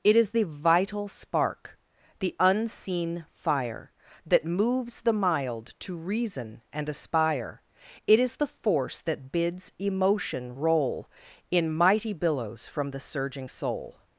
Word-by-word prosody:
It 210 +1 +6
is 230 -3 +5
the 230 0 +3
vital 175 +5 +1
spark, 200 - -2 0.4
the 190 -3 -2
unseen 185 -4 +2
fire, 125 -6 -3 0.3
That - - +3
moves 235 +8 0
the 230 -1 +3
mild 140 - -1
to 185 - -3
reason 165 - -3
and 150 0 -4
aspire; 155 -2 +1 0.5
It 215 +1 +8
is 255 +1 +2
the 295 - +1
force 165 - 0
that 135 -5 -4
bids 170 +3 0
emotion 190 -10 0
roll, 155 0 0 0.4
In 165 -3 +2
mighty 200 +7 +4
billows 130 - -2
from 145 -2 -4
the 135 - -7
surging 135 -1 -2
soul. - - -3
170 Hz, 130 wpm, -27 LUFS, 140-205 Hz, 0.5 s, It